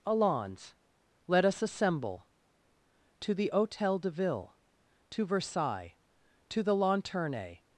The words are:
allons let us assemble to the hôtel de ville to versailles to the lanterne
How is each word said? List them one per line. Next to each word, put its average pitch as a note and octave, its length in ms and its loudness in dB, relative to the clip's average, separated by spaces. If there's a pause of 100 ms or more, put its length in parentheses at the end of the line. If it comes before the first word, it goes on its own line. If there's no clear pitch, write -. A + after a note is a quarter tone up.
allons D#3+ 680 0 (540)
let F3+ 180 6
us G3 160 2
assemble D3+ 680 -2 (920)
to G#3+ 120 -2
the G3 200 0
hôtel G3 480 0
de F#3+ 80 -2
ville D3+ 460 -4 (560)
to A3 140 -2
versailles C#3+ 720 -4 (540)
to A3 140 -2
the G3+ 120 2
lanterne E3+ 840 -2 (180)